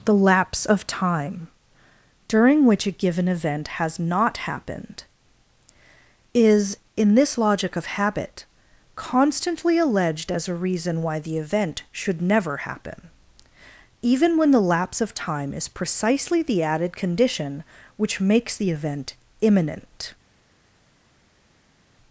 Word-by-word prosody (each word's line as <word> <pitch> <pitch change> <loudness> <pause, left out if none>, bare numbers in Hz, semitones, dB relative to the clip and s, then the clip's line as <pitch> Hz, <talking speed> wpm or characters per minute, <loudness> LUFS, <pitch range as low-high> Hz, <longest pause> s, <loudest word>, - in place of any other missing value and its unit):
The 220 - +4
lapse 190 -2 +4
of 210 -3 +1
time 175 -1 -3 0.8
during 255 +6 +6
which 210 -3 +4
a - - 0
given 180 0 -1
event 160 -5 -3
has 160 -1 -4
not 180 - 0
happened, - - -9 1.3
is, 210 -3 +4 0.2
in 210 -1 +4
this 275 +3 +4
logic 205 -5 +1
of 170 +3 -6
habit, 205 +1 -3 0.5
constantly 325 +6 +1
alleged 185 - 0
as 170 -1 -3
a 180 - -4
reason 175 -2 -3
why 160 -1 -3
the 160 +1 -7
event 160 +2 -3
should 185 -4 -4
never 180 -6 +1
happen, - - -11 0.9
even 280 +8 +3
when 315 -2 +4
the 250 -4 +6
lapse 180 +2 0
of 225 - -2
time 145 -4 -5
is - - -5
precisely 260 - 0
the 240 - -1
added 160 +3 -2
condition 170 - -2 0.3
which 210 -2 -2
makes 215 +4 +2
the 200 -3 -2
event 145 -4 -6 0.3
imminent. 200 -8 0
190 Hz, 120 wpm, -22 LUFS, 165-225 Hz, 1.3 s, during